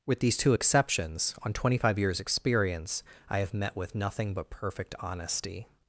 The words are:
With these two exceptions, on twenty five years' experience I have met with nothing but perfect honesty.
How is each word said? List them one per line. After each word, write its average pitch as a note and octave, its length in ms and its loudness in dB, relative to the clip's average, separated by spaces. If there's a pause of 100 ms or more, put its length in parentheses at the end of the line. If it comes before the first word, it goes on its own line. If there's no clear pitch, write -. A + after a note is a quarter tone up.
With B2+ 140 0
these B2 180 4
two C#3 160 6
exceptions, F2+ 800 2 (100)
on G#2 100 -2
twenty B2+ 240 2
five G#2+ 200 4
years' G2 220 2
experience G2 840 0 (260)
I G2 100 0
have G2 140 -2
met G2+ 220 -2
with F2+ 200 -6
nothing G2+ 380 -2
but F#2 160 -6
perfect - 500 -6
honesty. F2+ 680 -6 (200)